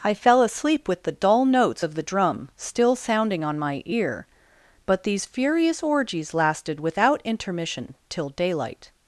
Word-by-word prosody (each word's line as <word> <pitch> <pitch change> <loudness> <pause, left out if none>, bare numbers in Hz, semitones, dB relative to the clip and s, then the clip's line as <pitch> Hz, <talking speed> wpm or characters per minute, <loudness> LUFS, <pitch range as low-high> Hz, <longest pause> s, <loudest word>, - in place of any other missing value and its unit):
I 205 +1 +2
fell 245 +5 +6
asleep 295 +6 0
with 180 -1 -2
the 160 - -2
dull 215 +9 +4
notes 250 -9 +3
of 160 -2 -3
the 160 - -4
drum 175 -6 -1
still 240 +1 +2
sounding 220 -8 -1
on 150 0 -3
my 145 -2 -4
ear, 230 - -3 0.6
but 190 -1 +1
these 200 -1 -2
furious 320 +5 0
orgies 255 - -1
lasted 155 -1 0
without 200 - +2
intermission 170 - -5
till 165 -5 -5
daylight. 175 -1 -4
195 Hz, 160 wpm, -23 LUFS, 160-245 Hz, 0.6 s, fell